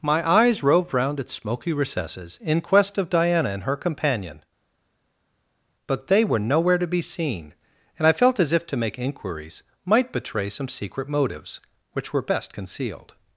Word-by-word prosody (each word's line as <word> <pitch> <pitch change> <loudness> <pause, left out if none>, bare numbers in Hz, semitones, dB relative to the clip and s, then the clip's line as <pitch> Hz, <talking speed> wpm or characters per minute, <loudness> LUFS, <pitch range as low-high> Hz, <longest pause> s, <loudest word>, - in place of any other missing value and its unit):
My 155 +2 +1
eyes 220 +2 +5
roved 170 +2 +3
round 135 +3 0
its 135 - -6
smoky 120 +9 -4
recesses 95 - -4
in 155 +1 +1
quest 200 +2 +4
of 190 -4 -1
Diana 170 -4 +2
and 100 -1 -6
her 140 +7 -1
companion; 130 - -3 1.4
but 135 0 -3
they 200 +7 +5
were 205 - +1
nowhere 160 +12 +3
to 180 - -1
be 175 +1 -1
seen, 115 - -4 0.4
and 155 - 0
I 160 - +8
felt 250 +2 +4
as 165 -4 +3
if 170 0 +1
to 135 - -3
make 115 +1 -3
inquiries 90 - -6 0.2
might 240 +6 +3
betray 100 -2 -3
some 130 +7 -2
secret 130 +6 -5
motives, 145 -3 -2 0.3
which - - -5
were - - +1
best - - -2
concealed. - - -7
145 Hz, 170 wpm, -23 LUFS, 115-175 Hz, 1.4 s, I